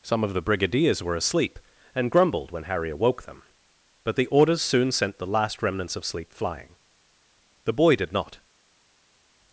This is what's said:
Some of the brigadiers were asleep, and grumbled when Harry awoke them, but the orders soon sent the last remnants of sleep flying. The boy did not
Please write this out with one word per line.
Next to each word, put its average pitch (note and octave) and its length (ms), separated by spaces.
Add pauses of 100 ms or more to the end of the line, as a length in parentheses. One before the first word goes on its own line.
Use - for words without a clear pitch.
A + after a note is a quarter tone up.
Some A2 200
of G2+ 100
the F#2 80
brigadiers G#2 640
were F2 120
asleep, B2 440 (340)
and B2 180
grumbled C#3+ 400
when E2 120
Harry E2+ 260
awoke G2+ 340
them, - 200 (600)
but A#2 120
the B2+ 120
orders D3+ 340
soon B2+ 300
sent G2+ 260
the F2+ 80
last G#2+ 360
remnants F#2+ 340
of F#2+ 100
sleep - 260
flying. E2+ 440 (880)
The A2 100
boy D3+ 220
did F2+ 180
not - 260 (1120)